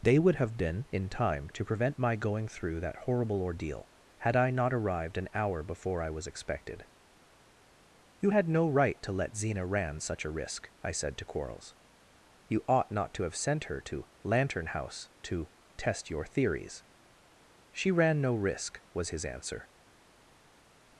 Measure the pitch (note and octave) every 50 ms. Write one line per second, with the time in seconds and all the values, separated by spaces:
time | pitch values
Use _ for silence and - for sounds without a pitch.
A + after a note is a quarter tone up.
0 | - A2+ C3 D3+ E3 F#3 D#3 - C3 A2+ A2+ A2+ F#2 D#2+ D#2+ G2+ C3+ - - F#2+
1 | F#2+ F#2 - - A#2+ G2 D#2 C#2 C#2+ F2+ - - G#2+ - A2 G2+ A#2+ C#3 C#3+ -
2 | B2+ A#2+ A#2 G#2+ A2+ G#2+ G#2 A2 A2 G#2+ - - - E2+ D#2+ E2 F2 D#2 - -
3 | - - B2 B2 A#2+ A2 G#2 G2 F2+ F2+ E2+ E2+ E2+ D2+ C#2 G#1 - - - -
4 | - - - - - A#2 A#2+ B2 B2+ C3 B2+ B2+ A#2+ B2+ C3 A#2+ G#2+ G2+ F2+ E2+
5 | D#2+ E2 - F#2 F#2 - - G#2 G#2+ G2+ F#2 D#2+ D2+ - E2+ - - F#2+ F#2 E2+
6 | E2 D#2+ D#2 D#2 D#2 - - - - - D2+ C#2 - - A1 - - - - -
7 | - - - - - - - - - - - - - - - - - - - -
8 | - - - - - G3+ G#3 G#3+ F#3 D#3+ D#3+ D#3+ E3 D#3+ C3+ C#3 C#3 A2 - -
9 | - - G2 F#2+ E2+ - - G#2+ G#2+ A2 G#2 G2 F#2 F2+ G2 G#2 F#2 D2+ D2 D#2
10 | - - F2 - - D2+ D#2 D#2 C2+ - - - - - - - - - - -
11 | - D2 C2+ - - - - D#2 C#2+ B1 A1 G1+ - - - - - - - -
12 | - - - - - - - - - - A2+ A2 - - C3 B2+ - - G#2 G#2
13 | F#2+ - - - F#2+ D#2+ - - - - D3 D#3 - - D2 C2+ - - - C#2
14 | - - - - - G2+ G#2+ B2 C#3 C#3 - F2+ E2 D#2+ - D#2 C2 - - -
15 | - - - - - - G2 E2+ D#2 - - - - - - - - A#2+ G#2 -
16 | - - E2+ D2+ D2 - - C#3 C3 G#2 D#2 A#1 G1+ - - - - - - -
17 | - - - - - - - - - - - - - - - - - F#3+ F#3 E3+
18 | E3 D#3+ D#3 D3 C#3 B2+ A#2+ A2 G2 F#2+ C2+ - - - - - - - - F2+
19 | E2+ - - D#2 - C#2+ A#1+ - - - - - - - - - - - - -
20 | - - - - - - - - - - - - - - - - - - -